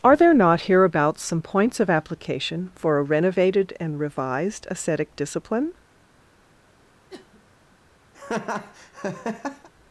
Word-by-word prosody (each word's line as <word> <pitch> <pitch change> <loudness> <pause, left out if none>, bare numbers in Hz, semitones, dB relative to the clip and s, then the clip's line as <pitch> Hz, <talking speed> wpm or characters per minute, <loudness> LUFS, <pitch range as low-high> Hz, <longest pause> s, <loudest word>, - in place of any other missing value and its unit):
Are 255 +4 +9
there 340 +1 +7
not 170 - +6
hereabouts 180 -6 +3
some 165 -2 -3
points 210 +9 0
of 220 - +2
application 165 +1 -3
for 155 -3 +1
a 145 - +1
renovated 185 +6 +1
and 155 -4 -6
revised 150 +5 -4
ascetic 165 -4 -4
discipline? 220 - -4
170 Hz, 90 wpm, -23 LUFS, 150-195 Hz, -, Are